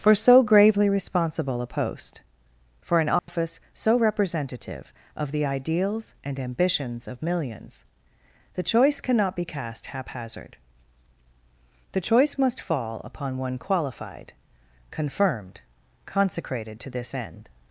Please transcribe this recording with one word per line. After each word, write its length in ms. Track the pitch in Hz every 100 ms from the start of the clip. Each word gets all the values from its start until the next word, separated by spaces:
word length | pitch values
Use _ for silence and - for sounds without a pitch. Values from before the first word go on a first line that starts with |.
For 140 | 208
so 260 | 214 - 254
gravely 480 | 220 208 214 202 202
responsible 720 | 196 - 180 165 - 135 123
a 60 | 123
post, 560 | - 123 - - - _ _ _ _ _ _
for 180 | - 170
an 80 | 147
office 520 | 160 - - 165 - _
so 240 | - 220
representative 960 | 240 226 214 190 170 135 127 - 73 - _ _
of 160 | - 143
the 140 | 147
ideals 720 | 143 139 135 165 196 220 220 -
and 160 | - 135
ambitions 680 | 127 123 180 - 127 120 107
of 140 | 123
millions, 640 | 160 180 139 104 - - _ _ _ _ _ _ _
the 80 | -
choice 380 | 170 226 277 285
cannot 340 | - 240 196
be 80 | 180
cast 440 | 175 147 117 113 -
haphazard. 680 | 135 - 131 113 - - - _ _ _ _ _ _ _ _ _ _ _ _ _
The 80 | 185
choice 400 | - 233 285 -
must 220 | 262 247
fall 400 | - 147 113 113
upon 360 | - - 139 131
one 200 | 131 127
qualified, 720 | - 185 143 - 101 69 52 _ _ _ _ _ _
confirmed, 760 | - 147 - 196 117 92 - _ _ _ _
consecrated 760 | - 196 196 - - 123 110 107
to 100 | 135
this 240 | 123 117
end. 340 | 135 98 98 - _ _